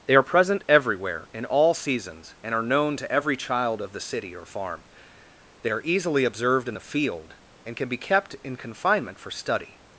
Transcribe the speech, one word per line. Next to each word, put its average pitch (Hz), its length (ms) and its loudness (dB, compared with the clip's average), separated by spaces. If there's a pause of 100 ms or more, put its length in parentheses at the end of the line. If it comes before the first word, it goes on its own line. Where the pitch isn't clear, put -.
They 131 80 6
are 135 80 10
present 185 440 2
everywhere, 98 640 2
in 113 120 -8
all 156 280 4
seasons 95 680 -6
and 113 140 -4
are 113 80 0
known 143 340 2
to 131 140 -6
every 143 260 0
child 120 440 -2
of 101 120 -8
the 101 60 -8
city 104 360 -8
or 87 100 -14
farm. 87 400 -8 (760)
They 113 100 -2
are 110 120 -2
easily 165 420 2
observed 120 420 2
in 110 80 -6
the - 60 -8
field 98 560 -4 (300)
and 117 100 -8
can 131 120 -4
be 123 100 -4
kept - 440 0
in 131 140 -8
confinement 120 600 -2
for - 120 -14
study. - 500 -6 (180)